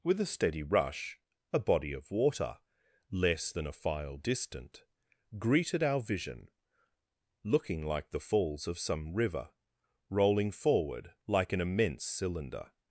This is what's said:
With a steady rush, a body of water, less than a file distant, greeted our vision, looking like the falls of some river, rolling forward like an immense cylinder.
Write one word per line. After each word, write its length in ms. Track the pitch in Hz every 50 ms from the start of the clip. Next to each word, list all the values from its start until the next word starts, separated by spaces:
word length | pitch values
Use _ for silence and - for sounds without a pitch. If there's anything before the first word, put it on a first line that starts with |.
| _
With 160 | 170 190 202
a 60 | 208
steady 380 | - - - 104 85 78 78 76
rush, 560 | 71 98 98 73 65 67 - - - - _ _ _ _ _ _ _ -
a 60 | -
body 320 | 104 - 90 78 73 73 69
of 160 | 67 - _
water, 480 | 95 107 127 147 - - 78 58 58 _ _ _ _ _ _ _ _ _ _ _
less 400 | 98 90 90 87 82 78 - -
than 160 | - 85 78
a 40 | 76
file 460 | - - - 82 78 76 73 71 69
distant, 680 | 71 - 120 127 - - - - 65 60 - - - _ _ _ _ _ _ _ _ _ _ 110
greeted 460 | 101 98 113 131 165 170 - - 160 160
our 180 | 139 139 139
vision, 480 | 113 - 104 87 - 73 60 55 50 - _ _ _ _ _ _ _ _ _ _ _ _ _ _ _ _ _ _ -
looking 420 | 104 127 156 - - 87 80 76
like 240 | 76 76 76 - _
the 100 | - 73
falls 480 | - - 107 107 92 78 76 76 -
of 120 | 85 87 -
some 340 | - - 85 78 78 80 85
river, 360 | 107 117 101 82 67 57 - _ _ _ _ _ _ _ _ _ _ _ _
rolling 420 | 95 101 101 101 104 104 104 104
forward 640 | - - - 151 135 95 78 71 62 60 - - _ _ _
like 260 | - 104 95 92 - 98
an 80 | 90
immense 420 | 87 90 92 104 113 87 67 - -
cylinder. 680 | - - - 98 90 87 82 73 64 - 50 - - _ _ _ _